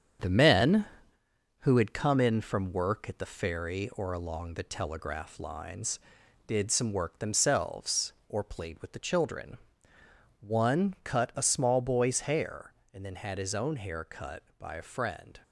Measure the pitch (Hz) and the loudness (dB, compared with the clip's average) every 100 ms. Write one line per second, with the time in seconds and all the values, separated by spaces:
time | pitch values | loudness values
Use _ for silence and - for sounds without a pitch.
0 | _ _ 92 95 151 95 127 214 208 - | _ _ 2 8 8 8 6 4 2 -10
1 | _ _ _ _ _ _ 143 123 104 - | _ _ _ _ _ _ 4 6 4 2
2 | 147 135 123 113 - 107 95 90 90 107 | 2 4 4 2 0 -2 0 0 0 0
3 | - - 92 - 98 85 85 95 101 - | -6 -10 -12 -4 -4 -2 -4 -4 -4 -4
4 | 92 87 85 80 85 82 87 - 85 80 | -4 -4 -6 -8 -8 -8 -10 -6 -6 -6
5 | 73 76 78 - 78 76 85 98 107 - | -6 -8 -10 -12 -10 -10 -10 -8 -6 -8
6 | - - _ _ - 107 104 - 117 98 | -12 -20 _ _ -4 -2 0 0 0 -2
7 | 82 _ 107 107 143 123 78 50 - - | -4 _ -2 2 2 2 0 -6 -4 -2
8 | - _ _ 104 - - 82 - - - | -4 _ _ -6 -6 -8 -10 -10 -12 -10
9 | - 180 143 - - - - _ _ - | -2 0 0 -4 -12 -18 -20 _ _ -20
10 | - - _ _ 101 117 135 151 202 - | -20 -20 _ _ -2 2 4 2 0 -4
11 | - 127 120 - - - 123 127 123 123 | -2 0 0 0 0 2 2 2 2 2
12 | 123 127 - 151 104 - - _ _ 98 | 2 0 -2 -2 -2 -8 -16 _ _ -12
13 | 98 92 104 95 95 104 131 147 98 82 | -10 -8 -6 -4 -2 -2 -2 -4 -6 -8
14 | 82 - 69 - _ _ 78 80 - - | -8 -10 -10 -12 _ _ -12 -12 -10 -6
15 | 113 - - - _ | -6 -6 -16 -20 _